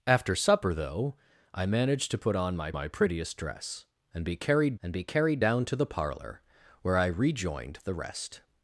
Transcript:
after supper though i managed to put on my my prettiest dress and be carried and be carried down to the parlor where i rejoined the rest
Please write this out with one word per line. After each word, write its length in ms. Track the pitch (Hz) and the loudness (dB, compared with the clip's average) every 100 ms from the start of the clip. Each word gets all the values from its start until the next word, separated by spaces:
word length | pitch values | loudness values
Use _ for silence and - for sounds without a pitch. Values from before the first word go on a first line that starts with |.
| - | 4
after 280 | 127 - | 4 4
supper 380 | 95 - 202 95 | 2 4 4 4
though 420 | 80 71 82 139 - _ _ _ | -2 -2 -2 -4 -6 _ _ _
i 120 | - | -4
managed 460 | 95 110 127 139 - | 0 2 2 0 -2
to 60 | 110 | -2
put 180 | 113 | 0
on 220 | 98 90 87 | 2 0 -2
my 140 | 78 | -4
my 140 | 76 73 | -4 -6
prettiest 500 | - 101 82 80 - | 0 0 0 -4 -6
dress 480 | 78 52 - - _ _ _ | -8 -8 -12 -14 _ _ _
and 120 | 85 82 | -6 -4
be 100 | 87 | -4
carried 400 | - 147 147 117 | 2 2 2 -2
and 120 | 87 | -6
be 100 | 87 | -6
carried 380 | 90 156 160 147 | -2 0 2 2
down 280 | 110 120 123 | 4 2 0
to 100 | 135 | 0
the 100 | 143 | -2
parlor 560 | - 76 - 57 - _ _ - - | 0 -2 -4 -10 -16 _ _ -20 -6
where 140 | 90 92 | 2 4
i 120 | 90 | 4
rejoined 720 | 87 139 135 90 71 62 78 | 2 0 0 -2 -4 -8 -8
the 100 | - | -6
rest 480 | 87 65 - - - _ _ | -4 -6 -8 -12 -14 _ _